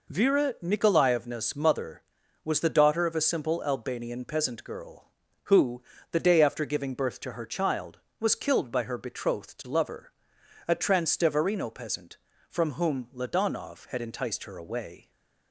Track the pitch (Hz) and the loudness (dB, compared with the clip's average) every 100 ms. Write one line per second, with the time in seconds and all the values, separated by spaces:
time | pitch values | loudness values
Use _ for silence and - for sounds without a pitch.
0 | _ 143 254 285 285 - 170 208 214 175 | _ 0 2 2 0 -2 -4 2 4 6
1 | 131 123 120 120 - 139 156 143 85 78 | 4 2 -2 -6 -6 0 2 2 -4 -10
2 | _ _ _ _ 156 151 165 151 147 156 | _ _ _ _ -4 0 2 6 6 4
3 | 170 156 - 165 160 170 147 135 120 120 | -2 0 -2 -2 -2 -2 -2 -2 -2 -6
4 | 117 120 120 156 139 117 - 101 85 78 | -6 -8 -4 -2 -2 -6 -10 -10 -10 -16
5 | _ _ _ _ - 196 131 123 _ - | _ _ _ _ 6 6 6 -2 _ -20
6 | - - 151 170 147 - 135 143 135 127 | -4 0 4 6 6 4 -2 -2 -4 -2
7 | 131 - 135 120 113 - 190 117 87 - | -4 -4 -10 -10 -8 -4 -2 -2 -6 -14
8 | _ _ 214 - - 247 127 123 113 123 | _ _ -2 0 2 0 2 -2 -2 -6
9 | 123 - 170 110 - - 123 151 - 80 | -6 -4 -2 -2 -6 -16 -4 -2 -2 -6
10 | - _ _ _ _ - - 170 - 185 | -14 _ _ _ _ -12 -4 -2 2 2
11 | 165 - 160 151 170 208 120 - 117 - | 2 0 2 2 0 -2 -6 -8 -8 -8
12 | 87 - _ _ _ - 165 127 170 135 | -10 -20 _ _ _ -2 -2 0 -2 -2
13 | 120 127 123 175 202 110 85 85 - 127 | -6 -8 -2 0 0 -4 -8 -14 -8 -6
14 | 117 - 123 - - 92 85 120 90 87 | -6 -4 -6 -6 -8 -12 -6 -6 -8 -14
15 | _ _ _ _ _ | _ _ _ _ _